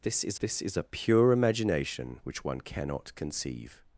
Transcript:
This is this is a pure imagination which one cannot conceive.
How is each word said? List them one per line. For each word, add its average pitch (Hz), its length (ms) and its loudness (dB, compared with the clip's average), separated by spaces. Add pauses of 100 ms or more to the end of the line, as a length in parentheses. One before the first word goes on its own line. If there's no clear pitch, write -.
This - 200 -2
is - 180 -4
this - 200 -4
is 95 160 -4
a 85 80 -2
pure 117 480 6
imagination 101 880 0
which - 220 -10
one 65 160 -4
cannot - 540 -6
conceive. 62 680 -8 (140)